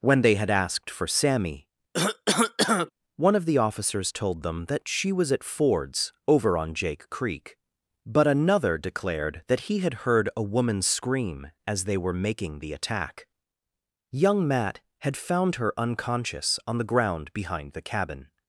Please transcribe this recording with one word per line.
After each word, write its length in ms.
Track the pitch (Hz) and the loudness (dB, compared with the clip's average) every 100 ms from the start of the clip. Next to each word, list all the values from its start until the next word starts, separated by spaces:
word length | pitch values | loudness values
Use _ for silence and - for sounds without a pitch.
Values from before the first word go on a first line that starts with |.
When 200 | 117 135 | 4 6
they 100 | 117 | 6
had 160 | 101 104 | 4 4
asked 400 | 101 92 - - | 2 2 -4 -8
for 160 | - | -6
Sammy, 600 | 85 - 147 131 87 73 _ _ _ - 285 - - - - - 208 208 165 _ _ - | -2 0 2 2 -2 -6 _ _ _ -4 -2 -2 0 2 0 0 0 2 0 _ _ 2
one 180 | 175 | 4
of 120 | 208 165 | 4 4
the 120 | 139 | 2
officers 540 | 110 110 101 104 92 | 2 0 -4 -2 -4
told 320 | - 101 85 | -2 -2 -2
them 220 | 85 85 85 | -4 -4 -4
that 220 | 143 - | -6 -4
she 240 | - 190 | -4 -2
was 200 | 185 156 | 0 0
at 100 | 135 | 0
Ford's 720 | - - 143 90 69 - - _ - | -2 0 2 2 0 -6 -6 _ 4
over 280 | 151 107 87 | 4 4 0
on 200 | 80 78 | -2 -4
Jake 340 | 87 76 - | -4 -6 -12
Creek, 480 | - 120 73 - _ _ _ _ _ - | -6 -4 -4 -12 _ _ _ _ _ 0
but 220 | 113 147 | 4 4
another 500 | 143 165 202 113 80 | 4 4 2 2 -2
declared 640 | 90 - 95 80 76 76 - | -4 -4 -4 -2 -4 -6 -2
that 140 | 123 | -2
he 180 | - 208 | 0 -2
had 260 | 180 120 127 | -2 -2 2
heard 240 | 117 98 - | 2 2 -2
a 80 | |
woman 400 | 104 113 123 101 | -2 0 2 2
scream 640 | 92 - 127 131 107 71 69 _ - | 0 -2 -2 -2 -2 -6 -14 _ -6
as 200 | 101 95 | -4 0
they 120 | 98 | 0
were 160 | 90 | 0
making 460 | 90 101 110 90 76 | 0 -2 -2 -6 -6
the 140 | 78 | -10
attack. 520 | 71 - 107 76 - - _ _ _ _ _ _ _ _ | -8 -4 -4 -4 -10 -20 _ _ _ _ _ _ _ _
Young 340 | 131 190 208 156 | 0 2 2 2
Matt 360 | 131 101 - _ _ | 0 -2 -6 _ _
had 180 | 139 123 | -6 -6
found 380 | - 175 185 170 | -2 0 0 0
her 180 | 110 - | -2 -2
unconscious 840 | 117 120 - 120 117 69 - - - | -4 -2 -2 -4 -4 -6 -4 -4 -4
on 100 | 117 | -4
the 120 | 110 | 2
ground 440 | 120 110 82 76 | 2 2 -2 -4
behind 380 | 107 87 85 71 | -8 -6 -6 -8
the 100 | 80 | -12
cabin. 480 | - 107 87 69 69 _ | -6 -4 -4 -6 -12 _